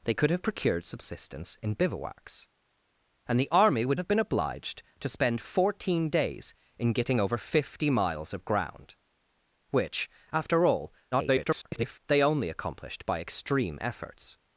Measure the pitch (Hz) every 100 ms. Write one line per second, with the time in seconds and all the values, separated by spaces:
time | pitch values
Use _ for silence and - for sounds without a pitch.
0 | - 110 147 180 - - 117 87 - -
1 | - 85 - 73 85 - 107 107 175 87
2 | 65 - - - - _ _ _ _ _
3 | _ _ - 123 139 175 208 123 127 139
4 | 180 208 220 110 73 64 - - _ _
5 | - - 127 117 - - 190 196 - 170
6 | 160 165 107 64 - - _ - 120 110
7 | 117 123 98 117 - 156 139 - 147 120
8 | 92 78 78 92 - 104 80 - 69 -
9 | _ _ _ _ _ _ _ 135 90 -
10 | - - _ 156 - 165 170 95 76 _
11 | _ 127 143 131 - 160 - - 151 -
12 | - 143 143 151 90 78 87 69 - -
13 | - 85 85 - - 139 98 76 120 -
14 | - - - - _